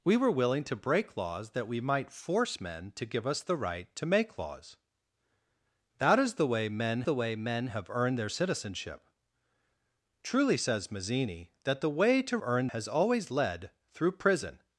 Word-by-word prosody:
We 190 +7 +6
were 255 -1 +4
willing 130 - +2
to 135 -1 -4
break 105 - 0
laws 100 +6 -6
that 125 0 -4
we 120 0 -3
might 135 +1 -1
force 230 +8 -1
men 85 +1 -9
to 125 - -6
give 120 +2 -4
us 145 +1 0
the 180 - 0
right 90 - -6
to 155 - -5
make 215 +5 +2
laws. - - -10 1.2
That - - +7
is 265 -4 +2
the 155 -4 +3
way 110 -2 0
men 115 +3 -1
the 160 - +1
way 115 -3 -1
men 120 +3 -2
have 110 -7 -7
earned 125 +1 +1
their 105 -2 -2
citizenship. 150 - -3 1.2
Truly 270 -1 +3
says 100 -5 -1
Mazzini 100 -4 -3
that 135 0 0
the 160 - +2
way 235 - +5
to 245 -2 -1
earned 125 +1 +1
has 115 -3 -5
always 195 - +2
led 100 -9 -1 0.2
through 175 +4 +1
prison. 185 +1 +1
125 Hz, 180 wpm, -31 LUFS, 110-175 Hz, 1.2 s, That